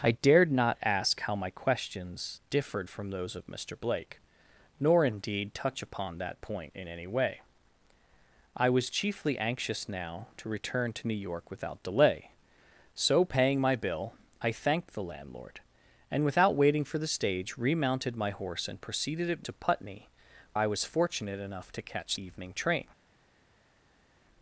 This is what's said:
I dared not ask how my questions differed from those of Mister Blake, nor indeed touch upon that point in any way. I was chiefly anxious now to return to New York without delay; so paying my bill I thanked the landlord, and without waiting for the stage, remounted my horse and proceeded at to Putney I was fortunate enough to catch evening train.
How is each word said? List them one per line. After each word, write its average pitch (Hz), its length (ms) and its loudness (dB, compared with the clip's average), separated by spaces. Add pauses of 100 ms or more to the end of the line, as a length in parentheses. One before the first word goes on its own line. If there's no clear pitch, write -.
I 120 80 6
dared 151 400 8
not 123 320 4
ask 98 380 0
how 104 140 -2
my 95 160 -4
questions - 880 -4 (100)
differed 117 400 -2
from 101 220 -8
those 92 260 -4
of - 140 -10
Mister - 260 -10
Blake, - 440 -4 (600)
nor 160 240 6
indeed 104 500 0
touch - 280 -4
upon 92 380 -6
that 87 220 -6
point 87 320 -8
in 95 140 -10
any 85 180 -10
way. 107 340 0 (1160)
I 127 140 4
was 127 200 2
chiefly 196 480 -2
anxious 113 520 -4
now 90 380 -6 (100)
to - 100 -10
return 117 460 -2
to - 140 -6
New 110 100 0
York 87 340 -6
without 80 320 -8
delay; 101 480 4 (640)
so 170 300 4
paying 135 340 4
my 131 160 4
bill 95 380 -4 (280)
I 117 120 0
thanked 156 400 -2
the 104 100 -6
landlord, 69 560 -10 (500)
and 143 140 0
without 175 320 4
waiting 143 300 6
for - 120 -6
the 156 100 -2
stage, 95 500 -2
remounted 131 580 0
my 104 140 0
horse 98 400 -6
and 107 100 -10
proceeded 160 500 -4
at 151 160 -4
to - 100 -8
Putney - 540 -2 (480)
I 107 120 4
was 104 180 0
fortunate 104 540 0
enough 98 360 -8
to - 80 -6
catch - 380 -6
evening 92 320 -10
train. - 340 -2 (1600)